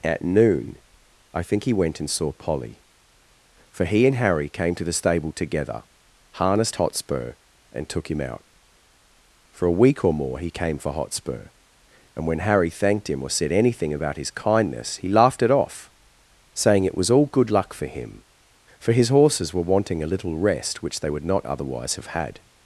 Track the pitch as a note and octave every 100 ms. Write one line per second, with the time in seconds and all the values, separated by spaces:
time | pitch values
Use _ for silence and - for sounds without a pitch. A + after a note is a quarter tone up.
0 | D#2+ D#2+ F2 G2 A2+ D2+ - - _ _
1 | _ _ _ E2 F2+ G#2 C3 G#2 E2 -
2 | D2+ - D#2 - - D2 A#1 - _ _
3 | _ _ _ _ _ _ _ - E2+ G#2+
4 | C3 B2+ A2 D#2+ D2 - F2 F2 E2+ E2
5 | - E2+ D#2 - D2+ D#2 B1+ A1 - _
6 | _ _ _ - F#2 G2+ A2+ - E2+ -
7 | - C#2 A#1+ - _ _ _ A#1+ D2+ E2+
8 | - D#2 C2+ G1+ _ _ _ _ _ _
9 | _ _ _ _ _ - F2 E2+ B2+ C#3+
10 | F2+ D2+ C2+ C2 E2+ - E2+ D2 D2+ D2
11 | - - - A#1+ - _ _ _ _ _
12 | _ - D#2+ D#2+ G2 G#2 E2+ - G2+ G#2
13 | - C#2 C2+ - D#2 F#2 A#2+ - D#2 D2
14 | D2+ C#2+ C#2+ - G#2+ A2 G2 A#1+ - -
15 | F2+ G#2 B2 - A#2+ C3+ - - - _
16 | _ _ _ _ _ - A#2 G2+ F#2+ -
17 | F#2 B2+ C#3+ C3 A2+ G#2 - - C2+ -
18 | A1 G1+ _ _ _ _ _ _ - A#2
19 | A#2 C#3 D3 - D#2+ F2+ E2+ G2 G2+ E2
20 | D#2 F#2+ F2+ D#2+ G#2 C#2+ - - D#2+ -
21 | D#2 D2 D#2+ F#2+ - C#2 C#2 B1 C2 -
22 | - E2+ C#2 - _ _